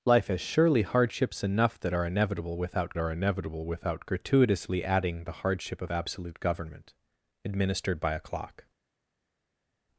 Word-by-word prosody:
Life 120 Hz, -1 st, +6 dB
has 95 Hz, -3 st, -1 dB
surely 160 Hz, -6 st, +5 dB
hardships 125 Hz, +3 st, +1 dB
enough 110 Hz, +4 st, +2 dB
that 90 Hz, -, -2 dB
are 85 Hz, 0 st, +1 dB
inevitable 85 Hz, -2 st, -1 dB
without 90 Hz, 0 st, -3 dB
are 80 Hz, 0 st, 0 dB
inevitable 80 Hz, -3 st, -2 dB
without 85 Hz, 0 st, -4 dB
gratuitously 95 Hz, -4 st, +3 dB
adding 90 Hz, -3 st, 0 dB
the -, -, -7 dB
hardship 95 Hz, -3 st, -3 dB
of -, -, -6 dB
absolute 85 Hz, 0 st, -5 dB
government, 85 Hz, -3 st, -4 dB, 0.5 s
administered 95 Hz, -3 st, -1 dB
by 80 Hz, 0 st, 0 dB
a 80 Hz, -, -4 dB
clock? -, -, -9 dB
90 Hz, 140 wpm, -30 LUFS, 85-100 Hz, 0.5 s, Life